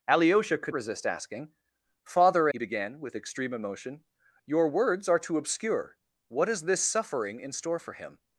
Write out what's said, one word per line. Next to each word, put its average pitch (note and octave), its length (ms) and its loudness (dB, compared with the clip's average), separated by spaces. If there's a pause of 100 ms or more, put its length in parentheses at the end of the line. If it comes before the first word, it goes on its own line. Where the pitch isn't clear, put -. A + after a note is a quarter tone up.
Alyosha E3+ 500 4
could D3 180 -6
resist A2 340 -4
asking: G#2 460 -6 (520)
"Father," F3+ 460 6
he A#2+ 60 -4
began A2+ 460 -4
with C3 140 -10
extreme B2+ 380 -6
emotion, A2+ 520 -8 (400)
"your D#3 240 4
words G3 400 0
are E3+ 100 6
too E3 180 -2
obscure.... D3+ 600 -4 (320)
What D#3 200 0
is G3+ 140 -4
this F3+ 200 0
suffering A#2+ 580 -2
in C3+ 120 -10
store E3+ 260 -4
for - 140 -10
him?" F2+ 260 -14 (200)